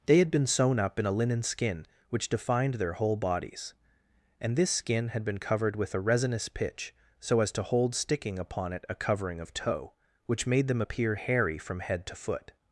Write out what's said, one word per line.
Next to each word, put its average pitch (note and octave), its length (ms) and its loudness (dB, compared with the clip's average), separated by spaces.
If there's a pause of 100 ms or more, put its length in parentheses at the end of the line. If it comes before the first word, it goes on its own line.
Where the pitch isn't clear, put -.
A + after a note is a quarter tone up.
They D3+ 100 8
had F3 140 4
been C#3+ 160 4
sewn C3 320 4
up G2 200 0
in G#2+ 60 0
a G2+ 60 2
linen A#2 320 0
skin F#2 420 -4 (240)
which - 200 -2
defined B2 460 0
their F2+ 180 0
whole G#2+ 240 0
bodies; - 580 -2 (640)
and A#2 180 0
this F3+ 140 2
skin A#2 380 0
had A2+ 140 -4
been G#2 140 -2
covered G#2+ 380 0
with G#2 180 -2
a G2 60 0
resinous A#2+ 500 0
pitch, - 460 -6 (240)
so A#2 200 2
as G#2+ 120 2
to G#2 120 -2
hold B2 300 2
sticking G#2+ 460 -4
upon F2+ 340 -4
it F2+ 160 -8
a - 60 -4
covering F#2+ 440 -2
of E2 140 -10
tow, - 400 -4 (320)
which A#2 220 -2
made C3 200 2
them B2 140 0
appear A2 360 0
hairy G2+ 440 0
from F2+ 220 -8
head F#2 260 -4
to - 100 -12
foot. - 360 -8 (200)